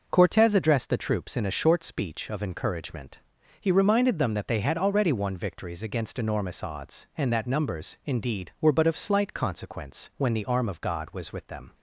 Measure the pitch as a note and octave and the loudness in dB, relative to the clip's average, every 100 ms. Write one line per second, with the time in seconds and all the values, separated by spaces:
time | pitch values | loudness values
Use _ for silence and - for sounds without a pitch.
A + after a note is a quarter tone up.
0 | _ - F3+ - A3 G3+ D3 C#3 - A#2 | _ 4 6 6 4 4 4 2 2 -2
1 | - G#2 - B2+ G2+ - D#3+ E3+ - - | 0 -2 0 -2 0 2 4 4 0 -4
2 | F2+ - - G#2 G2 E2+ A#2 E2+ D#2 D2+ | -6 -6 -8 -4 -4 -2 -2 -2 -6 -10
3 | C2+ - _ _ _ _ G3 F3+ G3 A3+ | -12 -18 _ _ _ _ 2 4 4 4
4 | B3+ E3+ A#2+ G#2 - A2+ A2+ E3 G3 G3+ | 2 2 0 0 0 0 0 0 0 2
5 | G3 A2 G2 F#2+ G2 - F2+ F2 G#2+ A#2 | 2 2 0 -2 -6 -6 -10 -6 -4 -4
6 | A2 - A2 G#2+ F#2+ - E2+ D2+ C#2+ - | -4 -2 0 0 -2 -4 -6 -8 -8 -10
7 | - - C3+ A#2 A#2+ C#3 C3+ E2 - - | -10 -4 0 0 0 -2 0 -2 -6 -8
8 | - B2 A#2+ G#2 F2+ _ D#3 C#3 D#3+ - | -4 -2 -2 -4 -6 _ 2 4 2 0
9 | - G3+ G3+ - G#2 F2 - - C#2 - | 0 0 0 -2 -4 -4 -8 -10 -8 -8
10 | - _ C3 A2+ G#2 B2 A2+ F2 F#2+ E2 | -10 _ 0 0 0 0 -2 -2 -4 -4
11 | D#2+ F#2+ E2+ F#2 - D2+ C2 _ | -4 -8 -8 -8 -10 -14 -14 _